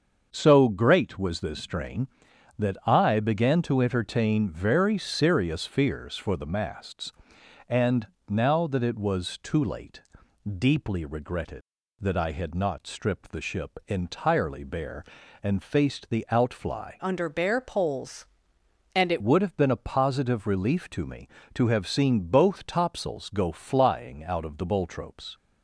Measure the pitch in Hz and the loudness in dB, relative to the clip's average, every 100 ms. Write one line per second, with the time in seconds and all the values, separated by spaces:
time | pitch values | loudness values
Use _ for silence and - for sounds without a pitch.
0 | _ _ _ - 156 143 131 92 117 180 | _ _ _ 2 8 8 8 4 4 4
1 | 120 - 95 85 82 76 - 87 69 67 | 2 -4 -4 -4 -6 -8 -6 -6 -6 -6
2 | 131 _ _ _ _ - 104 92 - 143 | -6 _ _ _ _ -4 -4 -2 2 4
3 | 185 110 107 107 120 170 - 131 123 123 | 4 2 0 2 2 2 2 2 2 0
4 | 107 120 110 107 104 80 101 147 202 214 | -2 0 2 2 0 0 0 2 2 -2
5 | - - 151 160 85 87 - - 139 82 | -4 0 2 2 0 -4 -4 0 0 -2
6 | - - - 90 76 101 98 - - - | -10 -8 -4 -4 -2 -4 -4 -8 -18 -14
7 | - - - - - - - 123 123 123 | -16 -16 -20 -20 -20 -20 -4 0 2 0
8 | 101 _ - 104 127 156 165 131 117 110 | -2 _ -4 0 2 2 0 0 -2 -2
9 | 101 95 90 - - 156 117 60 - - | -2 -2 -4 -10 -2 0 0 -4 -12 -20
10 | _ - _ _ 104 92 127 156 - 92 | _ -20 _ _ -8 0 2 2 0 -4
11 | 76 78 76 87 80 67 _ _ _ _ | -4 -8 -6 -6 -6 -14 _ _ _ _
12 | 98 87 82 73 82 87 98 78 - - | -2 0 -2 -4 -6 -2 -2 -4 -12 -4
13 | 110 90 - 78 - 98 78 - - 95 | -4 -4 -8 -10 -6 -8 -8 -14 -6 -4
14 | 90 - 156 165 80 69 69 82 76 - | -4 -2 0 0 -2 -6 -8 -8 -8 -10
15 | - - - - 101 98 - 147 143 - | -16 -20 -20 -8 -2 -2 0 0 0 -2
16 | - 113 - 117 127 - - 113 101 - | -4 -4 0 2 2 -2 -8 -6 -10 -8
17 | 185 180 170 156 180 247 254 208 170 131 | -6 -4 -4 -2 -2 -2 -2 -2 0 -2
18 | 139 - - _ _ _ _ _ _ 185 | -8 -16 -20 _ _ _ _ _ _ 0
19 | 180 170 101 156 196 - 135 120 - 135 | 2 2 4 4 4 2 2 2 0 2
20 | 135 131 123 120 104 95 101 170 - - | 2 2 0 0 0 0 2 0 -4 -8
21 | 67 - - - - - 120 113 90 - | -8 -10 -16 -20 -12 0 2 2 0 0
22 | 139 117 85 127 190 180 - 170 175 - | 2 2 4 4 4 0 -6 -2 -2 -4
23 | - 107 - 104 87 - - 131 127 82 | -10 -10 -6 -2 -2 -4 0 4 4 2
24 | 120 73 85 87 80 76 90 101 87 - | -8 -12 -6 -4 -6 -6 0 0 0 -8
25 | 82 - - - _ _ | -12 -14 -18 -18 _ _